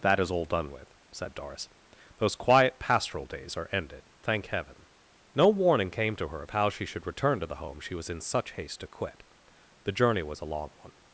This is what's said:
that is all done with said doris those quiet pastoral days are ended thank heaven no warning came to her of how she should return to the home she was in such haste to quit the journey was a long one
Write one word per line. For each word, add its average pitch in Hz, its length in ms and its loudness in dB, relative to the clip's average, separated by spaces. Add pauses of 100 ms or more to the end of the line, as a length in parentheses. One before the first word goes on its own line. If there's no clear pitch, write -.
that 98 180 6
is 90 120 2
all 85 140 0
done 80 260 -2
with 67 240 -18 (160)
said - 240 -10
doris 71 340 -10 (460)
those 104 200 0
quiet 131 440 6
pastoral 98 480 0
days - 280 -10
are - 160 -4
ended 85 340 -4 (180)
thank 107 240 -2
heaven - 400 -8 (480)
no 151 140 6
warning 175 420 4
came 110 240 0
to 85 140 -4
her 76 140 -8
of 82 100 -12
how 104 180 2
she - 160 -4
should - 200 -8
return 113 360 0
to 82 40 -4
the 73 140 -10
home 76 220 -10
she - 120 -8
was 82 160 -8
in 82 120 -8
such - 300 -4
haste - 280 -10
to 90 80 -12
quit - 360 -10 (600)
the 101 80 -2
journey 113 300 4
was 76 180 -6
a 78 60 -8
long 76 320 -6
one - 160 -20 (200)